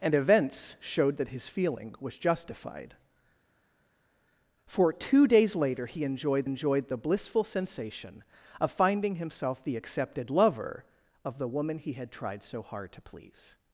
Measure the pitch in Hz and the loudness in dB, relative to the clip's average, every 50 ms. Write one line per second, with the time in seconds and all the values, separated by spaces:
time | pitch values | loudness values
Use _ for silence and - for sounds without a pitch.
0 | 190 165 151 143 135 156 208 220 147 135 - - - - - _ - - - 170 | 2 4 2 4 6 6 6 6 6 0 -4 -8 -10 -12 -12 _ -12 -4 0 2
1 | 143 139 143 - 135 - 131 127 - - - 196 180 170 127 - 107 113 101 - | 2 2 2 0 -6 -6 -6 -12 -12 -8 -4 -2 -2 0 -2 -4 -10 -14 -14 -10
2 | 135 123 - - - 170 165 160 - - 113 - - - - - - - - _ | -10 -10 -10 -2 0 0 0 0 -4 -14 -14 -12 -12 -12 -12 -12 -14 -16 -20 _
3 | _ _ _ _ _ _ _ _ _ _ _ _ _ _ _ _ _ _ _ _ | _ _ _ _ _ _ _ _ _ _ _ _ _ _ _ _ _ _ _ _
4 | _ _ _ _ _ _ _ _ _ _ _ _ _ - - 208 185 160 156 - | _ _ _ _ _ _ _ _ _ _ _ _ _ -6 2 4 4 4 2 -2
5 | - - - 277 285 233 247 214 220 202 - 180 147 135 127 127 123 - - 165 | 0 4 8 8 8 10 8 6 6 6 2 0 0 0 0 -2 -6 -8 -4 -4
6 | 147 135 135 123 135 147 135 139 131 135 135 120 - 143 139 139 139 - 135 117 | -2 -2 -2 -2 0 2 2 2 0 0 -4 -2 0 2 2 2 0 -2 -6 -4
7 | 117 147 180 208 - - - 226 208 - - 190 185 185 - - - 143 - - | 0 0 0 0 -2 0 0 0 0 0 -4 -4 -4 -4 -6 -8 -8 -8 -10 -12
8 | - 92 - - - _ _ - - - - - - 143 - - 190 185 202 208 | -14 -14 -18 -20 -20 _ _ -20 -20 -20 -4 -2 -2 -2 4 4 4 4 4 2
9 | 202 202 190 165 170 156 - - 151 131 131 - - 151 123 113 - - - 151 | -2 -2 -4 -4 -8 -8 -6 -4 -4 -4 -4 -4 -4 -4 -4 -4 -6 -6 -4 -4
10 | 131 - - 139 120 110 135 170 214 220 123 110 - - - - - _ _ _ | -4 -4 -4 -8 -6 -2 4 4 4 4 4 0 -8 -8 -8 -10 -16 _ _ _
11 | _ _ _ _ _ 143 123 139 135 120 120 147 151 156 156 156 - - 127 135 | _ _ _ _ _ -10 -6 -6 -6 -4 -2 -4 -4 -4 -4 -6 -8 -8 -8 -8
12 | 127 117 - - 131 104 98 104 - - - 113 101 - 117 104 98 87 - - | -10 -12 -10 -8 -8 -8 -8 -8 -12 -10 -10 -10 -10 -8 -10 -10 -10 -12 -14 -18
13 | _ - - 78 73 - _ - - - - _ _ _ | _ -18 -18 -18 -18 -18 _ -20 -20 -20 -20 _ _ _